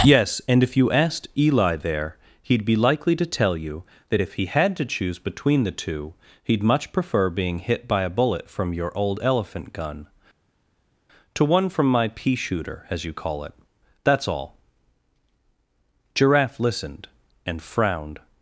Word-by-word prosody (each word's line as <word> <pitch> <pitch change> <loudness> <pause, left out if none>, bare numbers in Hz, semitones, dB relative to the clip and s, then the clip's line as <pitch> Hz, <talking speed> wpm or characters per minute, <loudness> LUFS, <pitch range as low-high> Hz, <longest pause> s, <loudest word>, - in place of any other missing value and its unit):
Yes, 140 +1 +7
and 125 0 +6
if 125 0 0
you 130 -3 +5
asked 160 +5 +2
Eli 130 - +4
there, 80 0 -4 0.2
he'd 120 -4 +1
be 115 - +3
likely 145 +9 +3
to 175 - 0
tell 100 - +1
you 80 0 -7 0.3
that - - +2
if - - -3
he 95 - -1
had 190 - +2
to 150 - -2
choose 95 -7 -3
between 140 +9 0
the 95 - -1
two, 75 -2 -7 0.3
he'd 110 -3 0
much 120 +6 +2
prefer 175 - +1
being 90 -1 -3
hit 120 +5 -2
by 100 -4 +1
a 90 - -3
bullet 120 +4 0
from 90 -4 -4
your 85 0 -5
old 100 0 -1
elephant 125 -7 -2
gun, 75 -2 -9 1.3
to 150 - +4
one 185 +5 +3
from 155 -6 +1
my 120 -3 +3
pea 120 +5 -1
shooter, 90 -10 -6
as - - -4
you 80 - -7
call 75 -1 -6
it. - - -14 0.5
That's - - +3
all." - - -5 1.6
Giraffe 135 -3 +4
listened, 120 -2 -3 0.4
and 85 -3 -5
frowned. 80 -5 -2
110 Hz, 165 wpm, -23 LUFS, 85-135 Hz, 1.6 s, Yes